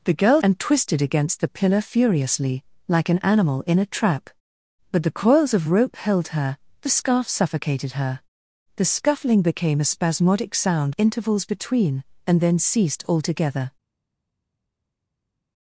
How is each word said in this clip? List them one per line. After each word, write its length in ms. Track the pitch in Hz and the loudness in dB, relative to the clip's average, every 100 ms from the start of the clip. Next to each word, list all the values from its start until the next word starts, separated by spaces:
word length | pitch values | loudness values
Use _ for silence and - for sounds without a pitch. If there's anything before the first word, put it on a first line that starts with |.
The 100 | - | -2
girl 260 | 156 202 302 | 2 4 4
and 160 | 196 185 | 2 0
twisted 440 | - 285 - 147 | 0 0 0 -2
against 400 | 143 156 143 - | 0 0 0 -2
the 60 | 156 | -4
pillar 340 | - 190 202 | -2 0 0
furiously, 800 | 208 233 247 165 131 - 135 127 - - - | 0 0 2 0 -2 -2 -2 -4 -10 -18 -2
like 220 | 170 160 | 0 2
an 80 | 180 | 0
animal 420 | 185 214 160 135 - | 2 2 2 0 0
in 120 | 175 | 0
a 60 | |
trap. 460 | 196 - 208 135 - _ _ _ _ _ _ | 0 -2 0 -2 -6 _ _ _ _ _ _
But 120 | 180 | -2
the 80 | 156 | -2
coils 420 | - 214 294 285 | 0 4 4 4
of 180 | 202 151 | 0 0
rope 260 | 185 254 - | 0 0 -2
held 320 | 214 190 165 | -2 -2 -2
her; 280 | 156 135 139 - _ | -4 -4 -6 -14 _
the 80 | 277 | -2
scarf 400 | - - 254 240 | -2 0 0 0
suffocated 640 | - 185 156 - 135 135 | -2 -2 -2 -4 -4 -4
her. 280 | 135 135 131 _ _ _ _ _ - | -4 -4 -6 _ _ _ _ _ -4
The 100 | 180 | -2
scuffling 560 | - 285 294 262 214 | 0 0 0 2 2
became 400 | 165 - 165 147 | 2 0 -2 0
a 20 | |
spasmodic 720 | 147 - 170 156 180 190 - | 0 0 -2 2 2 2 -2
sound, 400 | - 190 165 143 139 | -4 -2 0 -2 0
intervals 480 | 214 226 220 208 | 0 0 -2 -2
between, 600 | - 196 - 254 180 135 - - | -4 -8 -4 0 0 -2 -8 -10
and 160 | - 175 | 0 2
then 200 | 170 175 | 2 2
ceased 440 | - 240 175 - - | 0 0 0 -2 -2
altogether. 640 | 165 151 156 151 135 131 _ _ _ _ _ _ _ _ _ _ _ _ _ _ _ _ _ _ _ | -2 -2 -2 -4 -4 -8 _ _ _ _ _ _ _ _ _ _ _ _ _ _ _ _ _ _ _